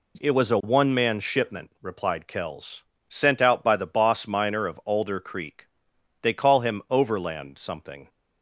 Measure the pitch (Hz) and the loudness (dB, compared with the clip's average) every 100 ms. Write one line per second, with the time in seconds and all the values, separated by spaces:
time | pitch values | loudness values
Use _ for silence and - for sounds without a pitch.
0 | _ - 147 131 110 110 104 131 139 127 | _ -4 0 0 2 0 2 2 4 2
1 | 120 107 - 135 120 90 76 _ 92 - | 0 -2 -2 -2 -2 -6 -16 _ -14 -6
2 | 95 85 - 104 82 73 - - _ _ | -4 -4 -6 -8 -8 -10 -16 -18 _ _
3 | _ - 143 135 127 117 117 104 92 110 | _ 0 2 4 4 4 2 2 0 2
4 | 110 110 113 101 104 107 95 - - 104 | 2 2 -2 -2 -2 -2 -6 -8 -4 -2
5 | 104 95 - 95 76 - _ _ _ _ | -2 -6 -8 -10 -10 -14 _ _ _ _
6 | _ _ 117 113 139 139 120 104 - 131 | _ _ -4 2 4 4 2 -4 -2 0
7 | 127 104 87 78 69 69 - 82 - 71 | 2 0 -2 -6 -12 -14 -10 -10 -12 -18
8 | 69 _ _ _ | -20 _ _ _